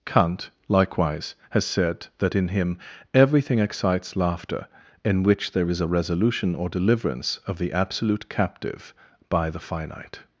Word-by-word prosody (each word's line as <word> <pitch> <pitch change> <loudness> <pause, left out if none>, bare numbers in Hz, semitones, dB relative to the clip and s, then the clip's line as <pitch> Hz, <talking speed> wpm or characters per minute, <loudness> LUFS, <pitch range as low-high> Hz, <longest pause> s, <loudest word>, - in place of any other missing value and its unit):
Kant, 85 +2 +2 0.2
likewise, 90 -6 +1 0.2
has - - +2
said - - -1
that - - 0
in 95 -3 +2
him 90 -2 -1 0.4
everything 135 -2 +6
excites 95 -3 0
laughter 85 -2 -2 0.4
in 95 -3 +2
which 100 +1 +3
there 90 -2 +1
is 90 0 -1
a 85 - +1
resolution 90 +4 +1
or 90 +1 -3
deliverance 95 - 0
of 100 -3 -4
the 90 -1 -3
absolute 105 +4 -1
captive - - -4 0.4
by 85 -1 +1
the 80 +1 -8
finite. 80 -2 -9
90 Hz, 145 wpm, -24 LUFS, 85-100 Hz, 0.4 s, everything